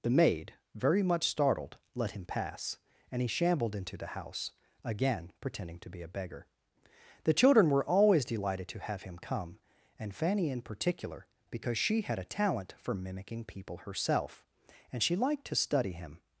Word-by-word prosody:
The - - 0
maid, - - +4 0.2
very 150 - +3
much 175 -3 +3
startled, 140 -3 +1 0.2
let 120 -5 -2
him 100 -3 -9
pass, - - -4 0.3
and 125 - -2
he 125 - +1
shambled 140 -6 +2
into 95 0 -6
the - - -8
house, - - -5 0.3
again 110 -5 -1
pretending 95 -11 -7
to 90 - -13
be 90 -1 -10
a 85 - -9
beggar. 90 +1 -8 0.8
The 160 - +5
children 225 - +9
were 140 -1 +3
always 190 - +6
delighted 100 -5 -3
to - - -8
have 105 -3 -6
him 90 -2 -11
come, 85 0 -5 0.4
and 105 -2 -7
Fanny 175 0 +1
in 125 -3 -4
particular, 170 - -4 0.2
because 120 -1 -3
she 220 - +3
had 210 - -3
a - - -5
talent 175 - -1
for - - -3
mimicking 95 +5 -8
people 95 -3 -11
herself, - - -2 0.5
and 120 -4 0
she 170 - +4
liked 275 +7 0
to - - -5
study 130 -9 +2
him. 85 -4 -12
115 Hz, 175 wpm, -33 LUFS, -, 0.8 s, children